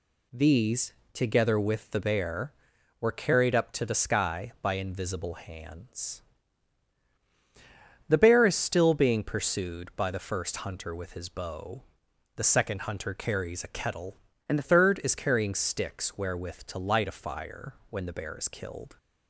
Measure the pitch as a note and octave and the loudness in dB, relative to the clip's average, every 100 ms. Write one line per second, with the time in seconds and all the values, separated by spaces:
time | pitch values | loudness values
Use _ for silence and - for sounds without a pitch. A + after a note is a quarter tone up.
0 | _ _ _ B2 D3 C3 G#2+ A#2+ - _ | _ _ _ 2 6 6 4 0 -4 _
1 | _ - A#2+ A#2+ A2+ G#2+ G#2 G#2+ - G#2+ | _ -4 2 4 4 4 2 -2 -2 -2
2 | G#2 G#2 E2+ E2+ C#3 _ _ _ _ _ | 0 0 -2 -4 -8 _ _ _ _ _
3 | A2+ - - B2+ B2+ A#2 - - A2 B2 | -4 -2 2 4 6 2 0 -6 -2 -2
4 | - G#2+ F2+ E2+ A#2+ - G2+ F#2+ F#2+ F#2 | 2 2 2 -4 -10 -4 -2 -2 -4 -6
5 | F2+ F#2 F2 D#2+ - D#2+ D#2+ D#2+ A#2+ - | -6 -4 -6 -8 -14 -14 -14 -16 -16 -12
6 | - - _ _ _ _ _ _ _ _ | -10 -12 _ _ _ _ _ _ _ _
7 | _ _ _ _ _ - - - - _ | _ _ _ _ _ -20 -20 -20 -20 _
8 | - D#3 A3 A#3+ A3+ - - F3+ E3 D#3 | 0 8 8 10 6 4 0 4 6 6
9 | C3+ A2 G2+ G#2+ - - F2+ E2+ F2 - | 4 4 0 -4 -4 -4 -4 -8 -10 -4
10 | F#2+ F#2 - G2 F2 - G2 F#2 F2 E2+ | -4 -4 -6 -6 -6 -6 -8 -8 -8 -8
11 | E2+ F2+ F2 - F2 D#2 F2 C3 _ _ | -10 -12 -10 -8 -8 -8 -10 -14 _ _
12 | _ _ _ - A2 B2+ - G2 - G2+ | _ _ _ -2 2 2 2 -4 -6 -6
13 | - F#2+ - G2+ F2 F2 - - - E2+ | -6 -6 -2 -2 -2 -8 -10 -6 -6 -6
14 | F2+ - _ _ - D3+ - F3 F#3+ G3 | -10 -12 _ _ -4 -4 4 6 6 2
15 | C3+ - C#3+ A#2+ G#2 F#2+ - - E2+ - | -2 -2 0 2 0 -2 -4 -4 -6 -6
16 | - - F#2+ F2+ F2+ - - F#2+ F#2+ A2 | -8 -4 -4 -4 -8 -10 -12 -8 0 0
17 | G2 - - C#3+ - - - - _ G#2 | 0 -6 -10 -8 -10 -12 -14 -16 _ -6
18 | F2+ E2+ D#2+ - - - - - - - | -6 -8 -10 -8 -10 -10 -12 -12 -14 -20
19 | _ _ | _ _